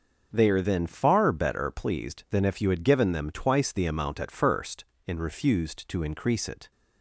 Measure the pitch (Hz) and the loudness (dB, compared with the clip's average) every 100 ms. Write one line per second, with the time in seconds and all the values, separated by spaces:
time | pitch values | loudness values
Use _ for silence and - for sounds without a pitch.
0 | _ _ _ 110 107 95 92 92 85 - | _ _ _ 4 6 6 2 0 -2 0
1 | 139 196 196 80 78 50 69 - 110 80 | 4 4 2 2 -2 -2 -6 -4 -4 -4
2 | 57 - _ 101 98 - 98 90 85 139 | -6 -12 _ 2 2 2 0 2 4 4
3 | 101 82 76 - 135 135 135 - 85 78 | 4 0 -4 -4 0 0 0 -2 -2 -2
4 | 71 - - - 139 57 - - - _ | -4 -6 -10 -2 0 0 -6 -16 -18 _
5 | - 82 82 - 143 98 80 - - 92 | -8 -4 -4 -2 0 0 -2 -8 -8 -4
6 | 78 78 120 117 - - - _ _ _ | -4 -4 -2 -2 -4 -12 -16 _ _ _